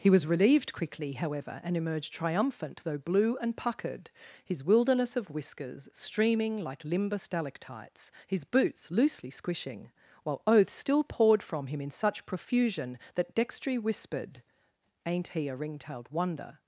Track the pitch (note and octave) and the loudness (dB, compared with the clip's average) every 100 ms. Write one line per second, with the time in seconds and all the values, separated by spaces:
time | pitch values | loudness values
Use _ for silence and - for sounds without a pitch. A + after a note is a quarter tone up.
0 | G3 F#3 D3+ E3 G#3 D4 - - D#3+ - | 8 6 6 4 6 6 2 -6 -6 -4
1 | C#3+ B2+ D#3 D3 B2 A#2 F3 E3+ E3 D#3+ | -6 -4 -4 -4 -6 -8 -2 -2 0 -2
2 | - - E3 E3+ C4+ - D3+ - E3 D3 | -6 -4 0 2 0 -2 -10 -8 -6 -6
3 | D3 F#3+ A3 B3 A#3 A3+ A#3+ A#3 C#3+ - | 0 2 2 0 -4 -4 -4 -4 -8 -8
4 | E3+ _ - - _ D#3 C#3+ A3 A#3+ B3+ | -14 _ -20 -20 _ -6 4 4 4 2
5 | B3 B3+ G3+ D3+ C#3+ - C3 C3+ C#3 - | 0 -4 -4 -8 -8 -10 -10 -10 -16 -14
6 | - - A3+ A3+ A3 A3 D3+ C#3+ D3+ F3+ | -8 0 2 2 0 -4 -6 -8 -4 -2
7 | G3+ G3+ - E3+ D3 - - A#2+ A#2 - | -2 -4 -4 -4 -4 -8 -14 -14 -14 -20
8 | - - - F#3 C#3+ C4 G3+ - - F#3 | -20 -20 -4 -4 2 4 4 0 -2 2
9 | D4 - B2+ - - E3+ C3+ G#2+ A2+ _ | 2 0 -12 -8 -6 -4 -6 -10 -16 _
10 | _ _ - C#3+ - A3+ G3 - - D4 | _ _ -6 -2 6 6 6 0 2 2
11 | D4 - A3 G#3+ - D#3 C3+ C#3+ C#3+ - | 2 4 6 6 2 -6 -4 -6 -6 0
12 | G#3 - - F#3 - B3 A#3+ F3+ B2+ B2 | -2 -2 -8 -8 0 2 2 0 -6 -8
13 | - - F3 - A#3+ - C#4 B3+ G#3+ G#3+ | -6 -4 -2 -2 -2 -4 -4 -2 -2 -2
14 | - C#3 A2 - _ _ _ _ _ _ | -4 -6 -8 -14 _ _ _ _ _ _
15 | E3+ F3 F3 E3+ C#3+ C3 D3+ D3 - B2+ | -4 -4 -4 -4 -4 -6 -8 -8 -10 -12
16 | A#2 D3+ F3+ D#3+ G#2 - | -6 -2 -2 -4 -8 -16